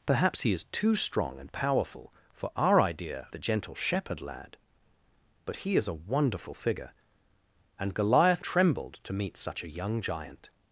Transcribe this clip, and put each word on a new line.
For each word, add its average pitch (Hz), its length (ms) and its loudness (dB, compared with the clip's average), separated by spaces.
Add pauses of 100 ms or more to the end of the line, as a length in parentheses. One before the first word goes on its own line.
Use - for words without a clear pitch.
Perhaps 147 360 2
he 113 100 2
is 87 140 0
too 220 300 2
strong 69 440 -2
and 69 120 -14
powerful 127 600 -2 (200)
for - 220 -6
our 170 260 6
idea 80 500 -2
the - 80 -10
gentle 98 360 -2
shepherd - 460 -4
lad, 69 360 -12 (880)
but - 120 -6
he 196 200 0
is 107 100 4
a 92 60 -2
wonderful 104 640 -2
figure, 80 380 -4 (880)
and 98 160 -2
Goliath 143 500 4
trembled 131 600 2
to - 100 -6
meet 98 240 -2
such - 260 -4
a 85 60 -10
young 98 320 -4
giant. 80 480 -6 (220)